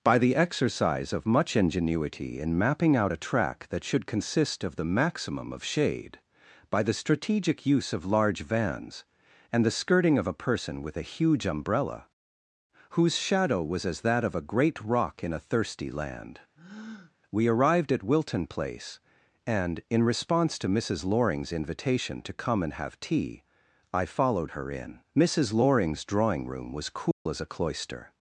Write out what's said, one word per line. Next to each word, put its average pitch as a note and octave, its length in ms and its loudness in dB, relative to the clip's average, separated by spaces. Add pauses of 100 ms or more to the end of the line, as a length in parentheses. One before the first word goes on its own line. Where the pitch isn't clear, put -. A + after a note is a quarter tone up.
By A#2+ 140 6
the B2 180 4
exercise G#2 760 0
of - 140 -2
much B2+ 280 2
ingenuity E2 840 0
in E2 180 0
mapping C#3+ 380 4
out G2+ 180 2
a E2 60 -2
track F2 540 -2
that F2 120 -4
should - 240 -2
consist - 560 -2
of E2+ 140 -4
the E2 80 -4
maximum F2+ 680 -2
of C2 120 -12
shade, E2 560 -4 (500)
by G#2 140 2
the G#2+ 100 0
strategic E3+ 720 0
use C#3 260 2
of E2+ 140 -6
large G#2 360 2
vans E2+ 640 -4 (480)
and A#2 140 4
the A2+ 60 4
skirting F3 440 4
of F#2 120 0
a E2+ 100 -4
person D2 460 -4
with D2+ 120 -8
a D#2+ 120 -6
huge D#3 380 0
umbrella, D#2+ 600 -2 (840)
whose E3+ 280 4
shadow F3+ 420 2
was E2 240 -2
as F2 180 -4
that A#2 220 2
of F#2 120 -2
a E2 60 -2
great A#2+ 380 0
rock G#2+ 440 -2
in E2+ 80 -2
a D#2 80 -4
thirsty F#2+ 500 -4
land, B1 480 -8 (920)
we A2+ 160 4
arrived C#3 420 4
at A#2+ 140 0
Wilton A2+ 420 0
Place, - 540 -8 (460)
and, F#2 340 0 (100)
in A#2 140 4
response E3 540 0
to - 100 -2
Missus F#2+ 380 0
Loring's F#2+ 480 0
invitation D#2+ 720 -4
to - 100 -10
come A2+ 280 -2
and D#2 120 -2
have - 260 -10
tea, D#2 440 -4 (500)
I F#2 100 0
followed G2 480 0
her C#2 220 -8
in. B1+ 300 -10 (120)
Missus C#3+ 400 2
Loring's A2 500 2
drawing G2+ 440 0
room B1+ 260 -8
was D2+ 160 -8
cool - 400 -4
as C#2+ 100 -4
a D#2+ 60 -4
cloister. - 680 -6 (140)